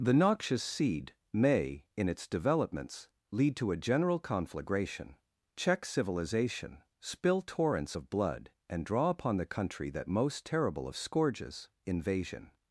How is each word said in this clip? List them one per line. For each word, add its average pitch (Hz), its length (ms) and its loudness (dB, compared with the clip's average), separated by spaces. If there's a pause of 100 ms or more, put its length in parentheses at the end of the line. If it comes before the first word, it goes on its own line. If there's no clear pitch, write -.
The 123 120 6
noxious 180 480 4
seed 82 500 -2 (180)
may, 101 540 4 (100)
in 98 140 2
its - 160 -4
developments, 95 840 -2 (240)
lead 131 240 2
to 104 160 0
a 85 40 0
general 160 400 2
conflagration, 95 1000 -4 (400)
check - 280 0
civilization, 90 1000 -2 (180)
spill 185 400 0
torrents 131 560 0
of 78 160 -8
blood, 80 400 0 (180)
and 85 160 -2
draw 123 240 2
upon 131 280 0
the 85 100 0
country 90 420 -4
that 71 180 -6
most 113 380 0
terrible 87 420 -2
of 67 80 -8
scourges, - 760 -2 (180)
invasion. 90 640 -2 (200)